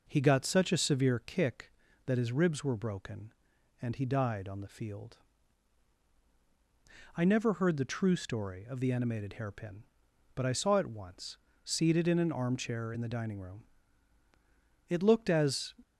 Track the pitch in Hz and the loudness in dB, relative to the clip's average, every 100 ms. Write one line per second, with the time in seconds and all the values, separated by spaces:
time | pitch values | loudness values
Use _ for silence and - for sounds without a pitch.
0 | _ 151 139 135 - 185 180 165 - 139 | _ 2 4 4 4 0 2 0 2 2
1 | 131 120 - - 139 - - _ _ _ | 2 2 -4 -2 -2 -2 -20 _ _ _
2 | - 123 117 127 175 143 143 117 113 98 | -2 0 0 2 2 0 -4 -4 -4 -8
3 | - 101 107 _ _ _ _ _ 123 117 | -10 -14 -14 _ _ _ _ _ -6 -4
4 | 131 135 127 104 98 98 98 - 113 101 | -2 0 0 -2 -6 -8 -10 -10 -10 -10
5 | 110 - _ _ _ _ _ _ _ _ | -14 -20 _ _ _ _ _ _ _ _
6 | _ _ _ _ _ _ _ _ _ - | _ _ _ _ _ _ _ _ _ -20
7 | - - 175 220 226 185 180 147 131 - | -12 2 4 4 2 2 0 2 -2 0
8 | 190 180 - 117 98 92 107 131 127 123 | 2 2 -2 -4 -4 -8 -12 -2 0 0
9 | 120 113 101 - 107 - 110 101 - _ | -2 -2 -8 -8 -10 -8 -14 -14 -20 _
10 | _ _ _ - 127 123 202 202 139 110 | _ _ _ -4 -2 0 2 2 0 -8
11 | 90 - - - _ _ - - 160 165 | -14 -14 -16 -16 _ _ -8 2 4 4
12 | 175 170 170 127 123 127 - 117 113 113 | 4 2 2 0 -2 -2 -4 -6 -6 -6
13 | 117 117 113 101 92 98 - _ _ _ | -4 -4 -4 -6 -10 -14 -20 _ _ _
14 | _ _ _ _ _ _ _ _ _ 175 | _ _ _ _ _ _ _ _ _ 2
15 | 202 226 - 160 147 127 - - - | 4 4 6 4 4 0 -8 -14 -20